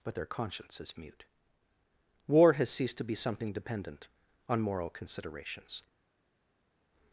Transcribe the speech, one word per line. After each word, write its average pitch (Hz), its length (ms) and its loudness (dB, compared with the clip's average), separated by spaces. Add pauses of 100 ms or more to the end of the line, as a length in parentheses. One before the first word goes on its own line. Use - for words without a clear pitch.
But - 120 -6
their 80 120 -4
conscience - 540 -6
is - 160 -10
mute. 78 300 -14 (1000)
War 156 260 10
has 139 160 2
ceased - 280 0
to 131 60 -6
be 110 120 -2
something 107 360 -2
dependent 92 560 -6 (400)
on 113 140 2
moral 92 280 -2
considerations. - 920 -10 (1300)